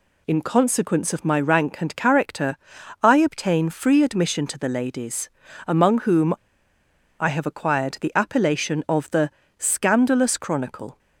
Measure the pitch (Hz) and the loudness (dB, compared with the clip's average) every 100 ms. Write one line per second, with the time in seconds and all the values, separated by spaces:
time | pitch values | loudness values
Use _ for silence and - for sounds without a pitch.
0 | _ _ - 160 - 240 254 - 185 160 | _ _ -2 -2 2 2 2 0 0 -2
1 | 165 170 165 151 143 165 151 - 170 - | -2 -4 -2 0 2 2 0 -4 -8 -2
2 | 240 277 - - 139 - _ - - - | 2 2 0 -4 -6 -6 _ -20 -20 0
3 | 220 277 320 - 196 165 160 - 254 285 | 4 6 4 0 0 0 0 -2 2 4
4 | 285 196 175 - 147 143 135 123 127 127 | 4 0 -2 -2 -6 -6 -6 -4 -6 -8
5 | 117 - - _ - - - 165 180 233 | -8 -8 -10 _ -20 -14 0 4 4 4
6 | 226 165 156 - _ _ _ _ _ _ | 2 2 2 -2 _ _ _ _ _ _
7 | _ _ 160 151 151 - 160 143 135 - | _ _ -4 -2 -6 -6 -2 -2 -2 -6
8 | 151 - 214 269 175 151 - 151 - 156 | -2 -2 0 0 0 0 -2 -4 0 -2
9 | - 165 151 _ _ _ - - 190 226 | 0 -2 -2 _ _ _ -6 -2 2 2
10 | 254 254 254 - - 151 123 - 110 - | 4 2 0 -2 -4 -4 -4 -10 -16 -18
11 | _ _ | _ _